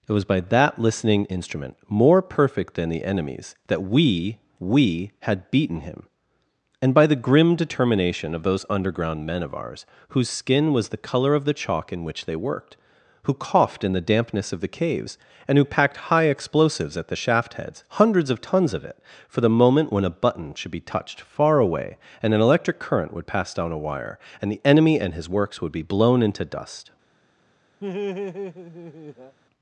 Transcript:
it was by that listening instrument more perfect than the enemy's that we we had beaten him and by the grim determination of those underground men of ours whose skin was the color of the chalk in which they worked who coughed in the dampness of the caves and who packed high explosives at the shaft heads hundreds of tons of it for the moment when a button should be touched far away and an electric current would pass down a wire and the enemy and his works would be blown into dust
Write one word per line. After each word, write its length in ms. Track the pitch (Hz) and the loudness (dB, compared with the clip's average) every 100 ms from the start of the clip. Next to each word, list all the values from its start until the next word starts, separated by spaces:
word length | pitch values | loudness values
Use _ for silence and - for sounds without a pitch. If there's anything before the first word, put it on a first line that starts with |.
| - | -2
it 60 | |
was 120 | 104 | -2
by 140 | 95 92 | 2 -2
that 400 | 90 117 147 - | 2 2 2 2
listening 460 | 110 - 110 104 | -2 0 2 2
instrument 520 | 101 92 - 82 65 _ _ | 0 -6 -8 -10 -10 _ _
more 340 | 104 127 185 | 4 6 6
perfect 520 | 185 - 139 - 92 | 2 0 0 0 -6
than 160 | - 82 | -4 -4
the 140 | 82 | -4
enemy's 520 | - 98 71 64 - - - | -2 -2 -4 -10 -14 -20 -4
that 160 | 87 | -4
we 560 | 95 123 160 87 92 113 _ _ | 2 2 4 2 -4 -8 _ _
we 520 | 92 135 120 85 98 _ | 0 2 2 0 -8 _
had 280 | - 98 - | -4 -4 -2
beaten 320 | 131 156 82 | -2 0 -6
him 260 | 78 - - _ _ _ _ _ _ _ | -10 -16 -20 _ _ _ _ _ _ _
and 120 | 131 | 2
by 140 | 131 151 | 4 4
the 80 | |
grim 400 | 139 120 143 170 | 2 4 4 6
determination 800 | 165 160 - 123 107 90 87 78 | 2 -2 0 2 2 0 -2 -6
of 80 | 82 | -4
those 220 | 92 95 - | -2 -2 -2
underground 560 | 104 92 85 80 78 | -2 -2 -4 -4 -4
men 160 | 78 87 | -6 -6
of 140 | 76 | -6
ours 320 | - 58 - - _ _ | -8 -12 -14 -20 _ _
whose 200 | 131 117 | -2 -2
skin 420 | - - 135 156 | -6 0 2 2
was 180 | 131 104 | 0 -2
the 80 | - | -8
color 360 | - 127 135 | -4 -2 0
of 120 | 147 | 0
the 80 | 139 | -2
chalk 380 | 143 - 82 - | -4 -4 -6 -6
in 120 | 90 | -10
which 220 | 82 - | -8 -10
they 100 | - | -8
worked 420 | 80 120 - _ - _ _ _ _ | -6 -6 -8 _ -20 _ _ _ _
who 100 | - | -6
coughed 500 | 135 - 185 120 - | -6 0 2 2 0
in 100 | 101 | -2
the 80 | 92 | -2
dampness 520 | 85 110 - 104 - | 2 0 0 -6 -6
of 80 | 87 | -8
the 60 | 92 | -8
caves 500 | - 165 98 53 - _ _ - | -6 -4 -4 -8 -16 _ _ 2
and 100 | 143 | 2
who 80 | |
packed 320 | 143 - 143 - | 4 2 0 -2
high 280 | - 165 | 0 2
explosives 680 | 160 135 - 151 156 - 76 | 2 0 -2 2 2 2 -6
at 120 | 82 - | -8 -8
the 80 | |
shaft 400 | - - 117 - | -6 0 0 0
heads 280 | - - - _ | -10 -12 -16 _
hundreds 400 | - 220 190 139 | 2 4 4 0
of 120 | 117 | -4
tons 340 | - 185 165 | 0 0 2
of 100 | 85 | -2
it 140 | 69 - _ - _ | -8 -18 _ -20 _
for 140 | - | 0
the 80 | 117 | 2
moment 420 | 113 123 139 160 | 6 6 6 2
when 140 | 101 | 0
a 60 | 95 | 0
button 420 | - 120 - 78 | 0 -2 -2 -12
should 180 | - 90 | -12 -10
be 80 | 85 | -10
touched 420 | - - - - | -6 -6 -6 -18
far 360 | - - 151 151 | -14 0 2 4
away 400 | 104 78 50 - - - | 2 0 -6 -14 -20 -4
and 140 | 110 | 0
an 60 | 107 | 4
electric 360 | 117 165 - - | 4 4 0 -8
current 360 | - 123 78 | -4 -2 -2
would 140 | 85 - | -8 -6
pass 280 | 101 90 | -6 -4
down 160 | - 85 | -6 -4
a 60 | 78 | -4
wire 420 | 76 69 57 - - - | -6 -8 -10 -14 -20 -8
and 100 | 101 | -6
the 100 | 107 | 0
enemy 360 | 143 147 160 147 | 4 6 6 2
and 160 | 95 | -2
his 140 | 80 80 | -6 -4
works 300 | 98 101 - | -2 -2 -6
would 100 | 82 | -8
be 120 | 85 | -8
blown 400 | 80 98 113 127 | -4 2 4 4
into 220 | 107 - 82 | 2 -2 -10
dust 460 | 67 - - - _ _ _ _ _ _ _ _ _ 202 185 202 190 196 175 190 170 170 165 170 151 151 123 127 _ _ _ | -10 -12 -18 -20 _ _ _ _ _ _ _ _ _ -10 -6 -6 -6 -10 -10 -12 -14 -20 -18 -20 -18 -20 -20 -20 _ _ _